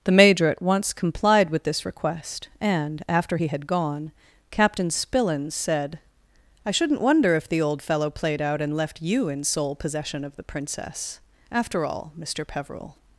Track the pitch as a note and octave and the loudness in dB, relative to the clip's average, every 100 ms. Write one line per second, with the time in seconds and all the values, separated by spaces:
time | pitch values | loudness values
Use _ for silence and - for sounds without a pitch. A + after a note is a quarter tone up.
0 | - F#3+ G3+ F#3 D#3+ - F3+ G3 - - | 6 10 10 8 4 2 0 0 -2 -2
1 | E3+ - G#3 G#3+ F3 D#3 - D#3 F#3 - | -2 2 4 6 4 0 -2 -4 -6 -4
2 | D#3 E3 - - - _ G#3 F3 D3 D#3 | -4 -4 -10 -14 -16 _ 0 0 -2 -6
3 | - E3+ F3 E3+ D#3+ C#3+ C#3+ F3+ D#3 D3 | -2 -2 0 -2 -2 -4 -2 -2 -2 -4
4 | D#3 _ _ _ _ - G#3+ - F3 - | -8 _ _ _ _ 2 2 2 -2 -2
5 | - C4 G#3+ D3 D3 - - D#3 C#3+ D#3+ | -2 0 2 -2 -4 -6 -2 -2 -2 -10
6 | _ _ _ _ _ _ G#3+ F#3+ D#4+ D4 | _ _ _ _ _ _ -4 0 0 2
7 | B3 D#4 G#3 D#3+ - E3 D3+ D3 - D#3 | 4 4 4 2 0 0 0 -2 -2 0
8 | D3+ - D#3+ D3 D3 D3+ D3 D3+ D#3 - | 0 -2 -2 0 -2 -2 -2 -2 -4 -4
9 | E3 A#3+ F#3 C#3 C#3+ D#3+ C#3+ C#3+ D#3+ D3+ | -2 0 0 -2 -4 -2 -2 -4 -4 -6
10 | D3+ D3 C#3+ - - D3+ C#3+ - - - | -6 -8 -8 -12 -10 -8 -8 -8 -10 -10
11 | - - _ _ _ A#3+ A3+ F#3 C#3+ - | -12 -14 _ _ _ -4 -2 -2 -2 -6
12 | D#3 D#3+ D#3 - D3+ D3 C#3+ - - - | -10 -12 -8 -8 -6 -8 -8 -12 -14 -18
13 | _ | _